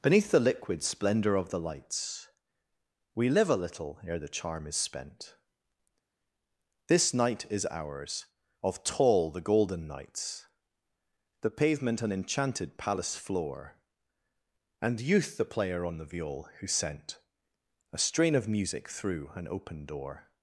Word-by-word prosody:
Beneath 205 +1 +6
the - - +9
liquid 125 +2 +1
splendor 105 0 +2
of 95 -3 0
the 95 - -2
lights 80 -2 -5 0.8
We 120 +2 +2
live 215 +10 +6
a - - +7
little 85 -5 -6
ere 85 -2 -4
the 75 - -9
charm 80 -2 -5
is 75 - -6
spent; 65 +3 -3 1.5
This 175 +1 +7
night 120 -3 +1
is 105 -2 -1
ours, 75 -3 -6 0.4
of - - -2
tall 80 -1 +5
the 90 - -7
golden 95 -3 +2
nights, 70 -2 -7 0.9
The 110 - 0
pavement 140 -7 +2
an 110 -2 0
enchanted 120 +7 -2
palace - - -1
floor, - - -6 1.0
And 115 +1 0
Youth 180 - +3
the - - +1
player 90 -5 -2
on 85 -2 -5
the 80 - -10
viol, 75 -3 -8
who - - -9
sent 75 0 -1 0.7
A - - -9
strain 165 -2 +4
of 115 -5 +2
music 105 -3 -2
through 80 -7 -5
an 85 - -9
open 85 -5 -9
door. 70 -1 -10
95 Hz, 140 wpm, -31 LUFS, 80-120 Hz, 1.5 s, the